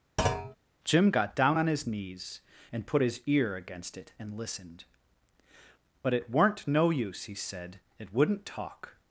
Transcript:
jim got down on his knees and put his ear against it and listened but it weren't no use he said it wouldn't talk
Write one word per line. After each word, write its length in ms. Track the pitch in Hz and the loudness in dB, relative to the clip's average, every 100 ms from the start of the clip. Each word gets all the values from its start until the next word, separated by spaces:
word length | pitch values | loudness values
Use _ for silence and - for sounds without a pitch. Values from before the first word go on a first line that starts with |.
| _ - - - - - _ _ | _ -2 0 -2 -8 -16 _ _
jim 260 | - 160 202 | 2 6 6
got 240 | 123 101 | 4 0
down 240 | - 135 156 | 2 4 4
on 100 | 160 | 2
his 180 | 147 | 0
knees 560 | 120 104 95 92 - - _ - - | -2 -4 -6 -10 -14 -16 _ -20 -8
and 160 | 117 - | -8 0
put 140 | 147 | 2
his 200 | 123 120 - | 2 0 0
ear 280 | 143 113 | 2 2
against 420 | 92 90 90 92 95 | -4 -10 -12 -12 -14
it 160 | - - | -18 -12
and 180 | 107 104 | -10 -8
listened 480 | 110 - 90 85 - _ _ _ _ _ _ - - _ _ _ | -8 -10 -14 -20 -20 _ _ _ _ _ _ -20 -20 _ _ _
but 100 | 131 | 0
it 160 | 123 113 | 0 0
weren't 380 | 127 208 208 - | 4 4 4 0
no 240 | 151 170 | 2 4
use 340 | 156 104 92 | 2 -4 -6
he 100 | - | -12
said 440 | 101 - 92 90 95 _ _ | -10 -10 -10 -12 -14 _ _
it 140 | 104 | -4
wouldn't 320 | 107 156 202 | 2 2 2
talk 520 | - - 87 - - _ _ | -4 -8 -8 -8 -20 _ _